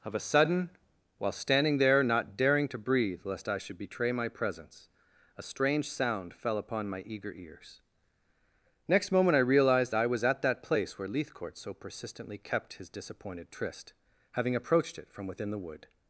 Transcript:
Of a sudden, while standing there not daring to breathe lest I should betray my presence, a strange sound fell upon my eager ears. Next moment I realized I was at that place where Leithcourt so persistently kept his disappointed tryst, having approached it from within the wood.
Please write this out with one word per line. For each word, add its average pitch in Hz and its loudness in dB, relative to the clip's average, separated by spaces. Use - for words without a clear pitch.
Of 104 -6
a 107 0
sudden, 170 2
while 101 0
standing 143 2
there 135 6
not 117 2
daring 143 2
to 117 -8
breathe 107 0
lest 95 -4
I 101 -2
should - -10
betray 110 -4
my 117 -2
presence, 85 -6
a - -12
strange 147 -2
sound 104 -2
fell 113 -2
upon 104 -4
my 95 -6
eager 107 -8
ears. - -16
Next 190 2
moment 185 6
I 127 4
realized 131 6
I 117 2
was 120 0
at 131 2
that 127 0
place - -2
where 95 -6
Leithcourt 110 -6
so 101 -10
persistently 107 -12
kept - -4
his 92 -14
disappointed 90 -12
tryst, - -8
having 123 0
approached 156 0
it - -14
from 101 -10
within 104 -4
the 104 -4
wood. 80 -12